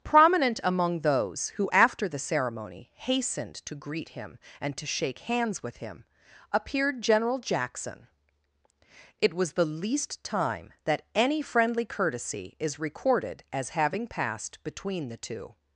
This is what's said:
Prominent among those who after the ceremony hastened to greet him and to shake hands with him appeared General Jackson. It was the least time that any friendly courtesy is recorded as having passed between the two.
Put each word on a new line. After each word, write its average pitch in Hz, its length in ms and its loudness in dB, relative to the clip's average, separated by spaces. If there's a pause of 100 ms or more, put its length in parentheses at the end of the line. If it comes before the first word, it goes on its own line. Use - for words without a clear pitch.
Prominent 302 600 6
among 175 360 2
those 131 500 0
who - 220 -2
after 208 380 6
the 139 100 -6
ceremony 117 760 -4
hastened 240 600 -4 (100)
to 151 100 -10
greet 147 340 -8
him 110 300 -12 (200)
and 143 180 -4
to - 80 -10
shake 139 340 -4
hands 233 440 -2
with 120 140 -8
him 101 280 -12 (460)
appeared 269 500 -2
General 226 380 2
Jackson. 123 680 -4 (1120)
It - 140 2
was 170 200 0
the 175 120 4
least 175 580 -4
time 117 500 -2 (100)
that 151 220 0 (100)
any 277 260 2
friendly 233 440 0
courtesy 120 760 -4
is 147 200 -4
recorded 156 640 0 (100)
as 135 160 -4
having 170 380 0
passed 113 560 -6
between 165 440 -6
the 117 100 -10
two. 98 380 -10 (200)